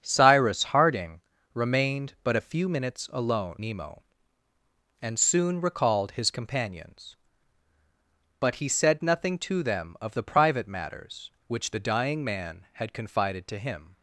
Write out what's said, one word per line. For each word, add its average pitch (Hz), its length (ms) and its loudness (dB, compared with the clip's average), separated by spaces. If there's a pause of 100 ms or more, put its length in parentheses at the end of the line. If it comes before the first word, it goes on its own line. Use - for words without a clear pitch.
Cyrus 135 600 6
Harding 104 580 0 (320)
remained 135 600 -2 (100)
but 117 120 2
a 110 60 2
few 175 260 -4
minutes 131 460 -4
alone 113 480 -2
Nemo, 101 420 -8 (960)
and 113 180 -6
soon 175 420 2
recalled 113 520 2
his - 180 0
companions; 107 840 -8 (1300)
but 127 160 2
he 143 120 -4
said 156 320 4
nothing 170 380 0
to 185 240 -2
them 90 380 -2
of 110 140 -6
the 117 80 -2
private 143 440 2
matters - 640 -10 (160)
which 117 240 -4
the 110 80 -4
dying 127 460 0
man 92 480 -6
had 113 200 -6
confided 98 540 -2
to 104 120 -8
him. 92 440 -10